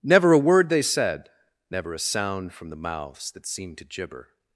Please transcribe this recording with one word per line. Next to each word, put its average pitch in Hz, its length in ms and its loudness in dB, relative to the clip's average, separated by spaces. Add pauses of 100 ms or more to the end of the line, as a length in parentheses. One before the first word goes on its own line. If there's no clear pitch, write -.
Never 175 300 6
a 151 60 8
word 170 300 4
they 160 120 2
said, 92 480 -4 (400)
never 85 240 -6
a 80 60 -10
sound 98 540 -6
from 82 180 -16
the 78 40 -12
mouths 78 560 -10
that - 140 -20
seemed 90 320 -12
to - 60 -20
gibber. 73 460 -14 (260)